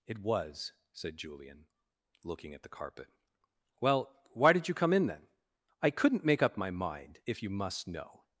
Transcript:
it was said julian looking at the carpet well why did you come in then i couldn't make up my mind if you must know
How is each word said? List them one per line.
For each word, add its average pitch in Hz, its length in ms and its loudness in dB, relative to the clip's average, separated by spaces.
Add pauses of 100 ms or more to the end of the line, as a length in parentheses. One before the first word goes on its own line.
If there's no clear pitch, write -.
it 110 120 -8
was 95 540 -2 (200)
said 80 240 -10
julian 73 500 -14 (560)
looking 80 300 -10
at 67 100 -18
the - 60 -18
carpet - 380 -10 (720)
well 135 440 0 (100)
why 143 200 6
did 175 140 0
you 180 60 -2
come 170 200 2
in 190 140 4
then 78 200 -8 (540)
i 156 80 4
couldn't 254 360 2
make 151 160 4
up 131 160 2
my 95 140 0
mind 76 540 -6
if 117 160 -4
you 107 80 -6
must 98 380 -4
know 82 380 -10 (160)